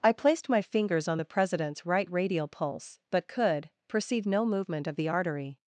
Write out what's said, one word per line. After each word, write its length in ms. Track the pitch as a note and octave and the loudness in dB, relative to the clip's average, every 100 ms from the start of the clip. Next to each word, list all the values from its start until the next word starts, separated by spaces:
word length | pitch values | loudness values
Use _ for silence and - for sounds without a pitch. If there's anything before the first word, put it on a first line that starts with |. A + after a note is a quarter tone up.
I 100 | A3 | 4
placed 360 | A3+ C#4+ E4 - | 4 2 2 2
my 140 | A3+ | 0
fingers 440 | - A3 G#3 E3 D#3 | 2 0 2 0 0
on 120 | E3 | -2
the 80 | D#3 | -2
President's 580 | - F#3+ E3+ D3+ D3 | 0 0 0 -2 -4
right 260 | E3+ F#3 F3 | 0 0 0
radial 380 | F3+ F#3 F3 D3 | -2 0 -2 -4
pulse 520 | - D3+ - - - _ | -4 -6 -6 -14 -20 _
but 180 | F#3 - | -2 -2
could 440 | - G#3+ D3+ C#3 _ _ | 0 2 0 -4 _ _
perceive 400 | G#3+ - A#3+ G3+ | -4 0 -2 0
no 180 | G3 A#3 | 0 2
movement 400 | G3 F#3+ D#3 D3 | 0 -2 -4 -4
of 100 | D3 | -2
the 120 | D#3 | 0
artery. 500 | E3+ F3 C#3+ C#3 C#3 _ | 0 0 -4 -8 -12 _